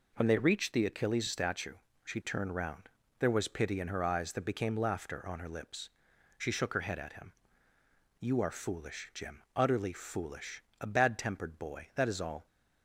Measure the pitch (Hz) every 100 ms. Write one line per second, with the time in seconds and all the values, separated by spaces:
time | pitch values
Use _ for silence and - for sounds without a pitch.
0 | _ - 113 110 139 202 - 131 104 -
1 | 107 117 113 - 87 - - - _ _
2 | - 117 - - 95 87 85 73 - _
3 | _ _ 127 110 98 - 104 95 87 95
4 | 87 87 85 - 92 - 113 110 113 95
5 | - 73 95 87 85 82 - - - _
6 | _ _ _ _ - - 123 98 90 78
7 | 73 - 98 _ _ _ _ _ _ _
8 | _ _ 117 127 90 - - 87 73 -
9 | - - 73 71 _ - 131 123 98 87
10 | - 98 80 67 - - _ _ 107 110
11 | 127 110 117 95 85 80 80 71 - -
12 | 123 92 82 76 - _ _ _